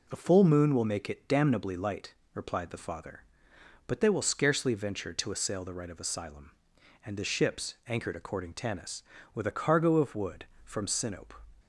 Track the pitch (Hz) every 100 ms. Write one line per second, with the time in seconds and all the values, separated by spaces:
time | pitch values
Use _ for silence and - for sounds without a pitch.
0 | _ - - 185 185 147 147 131 110 104
1 | - 104 _ 139 147 110 95 90 101 95
2 | - _ _ 101 - 95 87 - - 80
3 | - - - _ _ - - - - 127
4 | 214 175 - - 143 139 135 104 104 95
5 | 85 85 107 95 - 98 92 90 87 85
6 | 85 - 82 73 71 _ _ _ - _
7 | - 101 95 - 131 - - - - 117
8 | - 85 - 98 90 - 117 92 - -
9 | _ - - - 104 - - 160 165 160
10 | 135 104 95 - - - - 110 101 -
11 | 120 92 - - - -